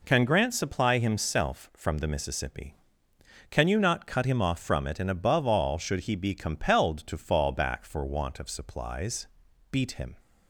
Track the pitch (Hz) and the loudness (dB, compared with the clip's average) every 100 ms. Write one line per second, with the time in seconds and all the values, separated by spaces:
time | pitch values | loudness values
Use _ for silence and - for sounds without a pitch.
0 | - 127 120 170 247 - 151 - 123 123 | 4 2 4 4 2 -2 -4 2 2 4
1 | 117 107 - 123 73 - - - - 78 | 2 0 0 0 0 -4 -16 -6 -2 -2
2 | 78 73 - - 67 - 67 - _ _ | -2 -4 -4 -6 -8 -10 -14 -18 _ _
3 | _ _ _ - - - 160 214 185 170 | _ _ _ -20 -2 2 4 4 4 2
4 | - 131 127 127 90 85 - 80 69 - | -2 -2 2 2 2 0 0 0 0 -2
5 | 95 90 107 160 131 107 69 80 - 92 | -2 0 2 2 2 2 2 -2 -2 -4
6 | - 101 98 92 82 78 - 233 101 76 | -2 -2 -2 -2 -4 -2 2 4 2 -2
7 | - 80 - 87 69 67 67 60 - 76 | -8 -10 0 2 2 0 -2 -4 -6 -6
8 | 67 71 67 - 67 - - - 58 65 | -4 -4 -4 -8 -12 -12 -10 -10 -8 -6
9 | 101 - - _ _ _ _ 135 127 - | -6 -8 -10 _ _ _ _ -4 -4 -6
10 | 62 - _ _ | -10 -12 _ _